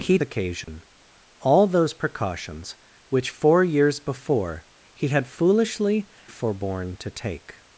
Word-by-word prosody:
He 185 Hz, -, +4 dB
occasion, 85 Hz, -5 st, -5 dB, 0.6 s
all 190 Hz, +10 st, +6 dB
those 170 Hz, -4 st, +2 dB
precautions 80 Hz, +4 st, -6 dB, 0.3 s
which, 130 Hz, -1 st, 0 dB
four 165 Hz, +4 st, +5 dB
years 145 Hz, -4 st, +3 dB
before, 125 Hz, -, -3 dB, 0.3 s
he 145 Hz, -, -3 dB
had 140 Hz, -3 st, +1 dB
foolishly 205 Hz, -, +2 dB, 0.2 s
forborne 95 Hz, -5 st, -5 dB
to -, -, -10 dB
take. -, -, -10 dB
140 Hz, 115 wpm, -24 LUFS, -, 0.6 s, all